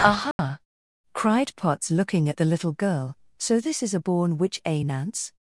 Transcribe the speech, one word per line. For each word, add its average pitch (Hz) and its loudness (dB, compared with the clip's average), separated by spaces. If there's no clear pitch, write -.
"Aha!" 208 0
cried 226 2
Potts, - -2
looking 170 2
at 147 -2
the 165 2
little 165 0
girl, 147 -2
"So 226 0
this 302 -4
is 202 -2
a 185 0
born 175 0
witch 180 -2
eh, 151 0
Nance?" 143 -6